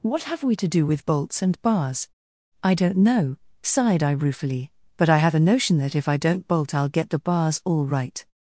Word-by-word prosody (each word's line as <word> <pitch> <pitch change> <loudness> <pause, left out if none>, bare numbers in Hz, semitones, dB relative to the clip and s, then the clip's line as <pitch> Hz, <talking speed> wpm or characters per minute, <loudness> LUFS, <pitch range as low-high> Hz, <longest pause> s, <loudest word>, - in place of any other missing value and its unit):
"What 315 +9 -2
have 325 +1 -7
we 245 -4 +2
to 195 -2 -3
do 165 -2 +1
with 150 -1 -2
bolts 150 +3 -1
and 185 -2 0
bars?" 160 - -1 0.6
"I 190 -1 +3
don't 180 +1 0
know," 195 - +3 0.3
sighed 225 - +2
I 145 0 +1
ruefully, 140 -1 -3 0.3
"but 170 -2 +2
I 160 - +7
have 165 +1 +3
a 155 - +3
notion 190 - +4
that 140 +1 -3
if 145 - -2
I 145 0 +1
don't 165 +5 -1
bolt 160 -4 -1
I'll 140 -1 0
get 160 +3 -3
the 160 - -1
bars 160 -1 -1
all 160 -5 0
right." 135 -2 -4
160 Hz, 220 wpm, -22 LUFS, 145-190 Hz, 0.6 s, I